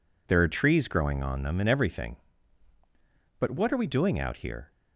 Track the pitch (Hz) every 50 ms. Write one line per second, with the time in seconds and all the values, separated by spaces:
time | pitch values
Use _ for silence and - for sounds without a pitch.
0 | _ _ _ _ _ - 95 87 85 80 - - - 143 165 165 127 - - 85
1 | 76 71 71 69 67 67 65 67 67 71 82 92 101 110 127 143 127 80 - -
2 | 62 57 60 - _ _ _ _ _ _ _ _ - - _ _ _ _ _ _
3 | _ _ _ _ _ _ _ _ 127 - - 151 202 240 294 247 233 143 127 127
4 | 170 202 135 76 67 64 57 - - 58 55 58 60 - _ _ _ _ _